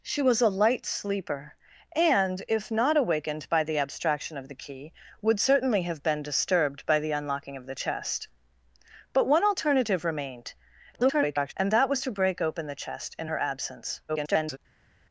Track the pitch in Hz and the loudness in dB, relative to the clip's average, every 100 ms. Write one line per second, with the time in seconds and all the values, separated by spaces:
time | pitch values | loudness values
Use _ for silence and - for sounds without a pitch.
0 | - - 262 226 233 190 220 254 - - | -6 0 2 4 2 4 2 2 -4 -6
1 | 202 202 - 143 147 - _ - _ 311 | -2 -4 -2 -8 -8 -20 _ -20 _ 2
2 | 339 233 190 185 - 220 - 220 262 311 | 4 4 2 -2 -2 -2 0 0 4 4
3 | 202 151 151 151 - 160 156 151 139 - | 2 0 0 -6 0 0 2 0 -2 -2
4 | 170 151 - 151 135 135 - 135 147 - | -2 -2 -4 -10 -10 -14 -12 -12 -14 -18
5 | - - 214 208 - 269 269 208 175 156 | -20 -2 0 2 4 4 4 2 0 -2
6 | 160 151 147 135 - 180 147 139 - 151 | 0 0 -2 -4 2 2 2 0 0 2
7 | 151 147 147 139 - 135 127 135 165 - | 2 -2 -2 -4 -6 -12 -10 -6 -4 -4
8 | - - - _ _ _ _ _ - - | -6 -8 -10 _ _ _ _ _ -20 -20
9 | _ 269 247 311 415 392 302 269 220 185 | _ 0 4 4 4 2 2 2 2 0
10 | 170 156 139 123 - - _ - - - | 0 -2 -6 -8 -14 -18 _ -20 -20 0
11 | 254 302 254 147 143 - 196 220 269 269 | 2 4 0 0 -4 -2 2 2 2 0
12 | 269 202 190 180 160 156 151 143 - 131 | -4 0 -2 0 -4 -4 -8 -8 -10 -10
13 | - - 156 156 143 139 - 127 - - | -10 -10 -6 -4 -4 -4 -10 -10 -10 -12
14 | - 156 147 175 156 135 _ _ _ _ | -6 -6 0 -2 -2 -10 _ _ _ _
15 | _ | _